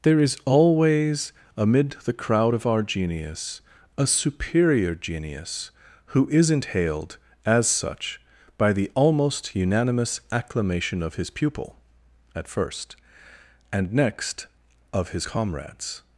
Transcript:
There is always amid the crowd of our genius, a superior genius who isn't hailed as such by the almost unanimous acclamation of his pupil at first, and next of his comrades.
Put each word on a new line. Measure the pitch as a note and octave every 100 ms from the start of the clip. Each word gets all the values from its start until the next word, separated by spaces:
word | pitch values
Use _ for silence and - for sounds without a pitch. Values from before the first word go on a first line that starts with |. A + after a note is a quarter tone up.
There | D#3+ D#3
is | C#3+ -
always | - C#3 E3+ D#3+ D#3+ D3+ D3+ D3 - _ _ -
amid | G#2+ B2+ C#3+ -
the | -
crowd | A2+ - A2 A2+
of | A#2 A#2+
our | A2+
genius, | G#2 G2+ F2+ E2 D#2 D#2+ - - _ - _ -
a | C#3
superior | - D3+ - - E3 E3+ C3 F2+
genius | E2 - E2 D2+ C#2 - - - _ - - _
who | C3+ C#3
isn't | D3+ D#3+ D3+ -
hailed | F#2+ E2 D2+ D#2+ - _ _
as | G#2+ A#2 A2+
such | - - - - - _ _ _ -
by | G#2
the | G2 F#2+
almost | C3 D3+ D3+ C#3+ - -
unanimous | G2+ F#2 G#2+ B2 B2 A#2 - _
acclamation | A#2 - B2 G2 F2 - F#2
of | E2
his | - F2
pupil | - D3+ - - - _ _ _ _ _
at | E2 -
first, | - D2 - - - _ - - - _ _ _
and | G2+ F#2
next | A#2+ B2+ - - - - _ _ _ _
of | G2+ F2
his | F2+
comrades. | - - G#2+ D2 C#2+ - - - _